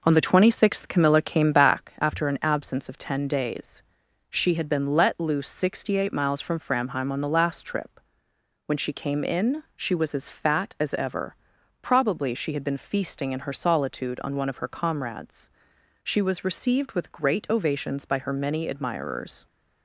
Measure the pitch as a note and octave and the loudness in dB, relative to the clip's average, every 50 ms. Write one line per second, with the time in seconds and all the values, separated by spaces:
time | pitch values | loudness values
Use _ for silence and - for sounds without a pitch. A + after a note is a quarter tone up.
0 | _ E3+ D#3+ E3 - - - F3+ G3+ A#3 A3+ - A3 G#3 - - - _ - F3+ | _ 6 6 6 4 6 6 6 6 6 6 6 4 4 4 0 -4 _ 2 4
1 | D#3+ D#3 D3+ D#3 - - - D#3+ D3+ D3+ D3 D3 C#3+ B2+ - - _ - _ - | 6 6 6 4 4 2 0 2 2 6 6 8 6 6 6 2 _ -18 _ -2
2 | D3+ D3+ - - D#3 C#3+ C#3+ - - D#3 D3+ C#3+ - - - B2+ - - C#3+ _ | -2 -2 0 0 -2 -2 -2 0 0 0 0 0 -2 -4 -6 -6 -6 -6 -12 _
3 | - - C#3 C#3 C#3+ C3+ C#3+ C#3 B2+ A#2 - - - - - - _ _ _ _ | -6 -4 -2 -2 0 0 0 -2 -2 -2 -6 -8 -10 -14 -20 -20 _ _ _ _
4 | _ _ _ _ _ _ - - - F#3 E3 E3 D#3 D3 D3 C#3 C#3 C#3 D3 D#3 | _ _ _ _ _ _ -4 0 0 2 2 0 0 0 0 0 2 2 4 4
5 | F#3 A#3 - - E3+ D#3 D3 C#3+ C#3+ - - - - F#3+ - - - - G3 F#3+ | 4 4 2 0 -2 0 0 0 -2 -4 -4 -2 -2 -2 -2 -4 -4 -2 0 0
6 | G3 G3 - D3 C#3+ C#3 C#3 C#3+ - - E3+ D#3+ - - C3+ A#2+ B2 B2 B2 C3 | 0 0 0 0 0 0 0 -2 -2 -4 -4 -4 -2 -2 -2 -2 -2 -2 -2 -4
7 | C3 C#3 C#3 C#3 D3 C#3+ D#3 E3 E3+ E3+ - - - - - - - - _ - | -2 -2 -2 -2 -2 2 2 2 2 2 0 -6 -12 -6 -6 -6 -6 -6 _ -20
8 | _ _ _ _ _ _ _ _ _ _ _ _ _ - D3+ C#3 - - C#3+ - | _ _ _ _ _ _ _ _ _ _ _ _ _ -4 -2 -2 -2 -6 -6 -4
9 | - D3 C#3+ D3 C#3+ - D#3+ F3 G#3 A#3+ C#4+ D#4 - _ _ - - - - D#3 | -4 -2 -2 -2 -2 -2 0 0 0 0 0 -2 -6 _ _ -10 -2 -2 0 0
10 | D#3+ D3+ - C#3 - - - - _ D3+ D3 E3 G3 - - _ D3+ C#3+ - - | 0 0 -2 -4 -6 -6 -12 -10 _ -4 -4 -4 -4 -8 -6 _ -4 -4 -2 -4
11 | C3+ C3 - E2+ - - - _ _ _ _ _ _ _ _ _ - - B3+ B3+ | -4 -6 -6 -8 -8 -8 -12 _ _ _ _ _ _ _ _ _ -2 0 2 2
12 | B3+ A3+ E3+ D3+ C#3+ C3 A#2+ - - - D3 C#3+ C#3 C#3+ C#3 C3+ - - - G3+ | 2 0 -2 -2 -2 -4 -2 -4 -6 -6 -6 -4 -2 -4 -4 -4 -4 -4 -2 -2
13 | F#3+ - - - C#3+ C3+ C3 C3 - D3 B2+ - - F3 E3+ D3+ C#3 C3 - - | -2 -4 -6 -6 -4 -4 -4 -4 -6 -6 -6 -2 0 2 2 2 0 -2 -4 -6
14 | B2+ B2 B2 - - C#3 C#3 C#3 C3+ C3+ B2+ - C3 - - - - E3 D#3+ D3 | -6 -6 -6 -6 -6 -4 -4 -2 -4 -4 -4 -6 -8 -10 -6 -4 -2 -2 -2 -2
15 | C3 A#2+ A2 - D2 _ - - - _ _ _ _ _ _ _ _ _ _ _ | -4 -6 -8 -10 -12 _ -16 -18 -18 _ _ _ _ _ _ _ _ _ _ _
16 | _ - - G#3 G3 F#3 F#3 - - F#3+ - - - B3 B3 C4+ C#4 - - F#3+ | _ -2 0 0 2 0 -2 -2 -2 -2 -2 0 0 0 0 0 -2 -2 -4 -6
17 | - - - - - C#3 D#3 G#3+ - - A3 A3+ E3+ D3+ C#3+ C#3+ - D3 C#3 C#3+ | -6 -6 -8 0 0 0 0 0 0 -2 -2 0 2 0 0 0 -2 -4 -4 -4
18 | - _ C#3 C3+ - C3+ C#3 C#3 C#3 C#3+ D#3 D#3+ E3 - - C#3 C3+ B2 A2 - | -2 _ -2 -2 -2 -4 -4 -2 -2 -2 -2 -2 -4 -6 -6 -4 -6 -6 -4 -6
19 | C#2 C#2+ B1 A#1+ - - - - - _ _ _ _ _ _ _ | -6 -6 -6 -8 -8 -10 -12 -14 -14 _ _ _ _ _ _ _